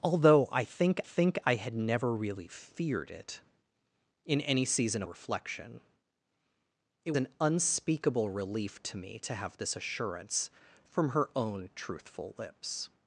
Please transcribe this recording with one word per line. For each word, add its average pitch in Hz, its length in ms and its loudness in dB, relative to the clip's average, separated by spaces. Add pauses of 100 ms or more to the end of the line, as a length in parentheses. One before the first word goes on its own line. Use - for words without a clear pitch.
Although 151 480 8
I 127 120 2
think 180 380 2
think 175 440 2
I 123 120 4
had 113 180 -6
never 117 380 0
really 101 340 -4
feared 123 640 -6
it, - 300 -14 (840)
in 147 180 2
any 131 220 2
season 113 380 0
reflection, 92 800 -8 (1300)
it 160 100 -4
an 135 120 0 (120)
unspeakable 151 880 2
relief 101 540 -6
to - 160 -8
me 98 220 -12
to - 140 -8
have 101 220 -8
this - 180 -6
assurance 90 760 -6 (400)
from 156 200 0
her 143 240 0
own 101 400 -2
truthful - 640 -10
lips. - 540 -10 (160)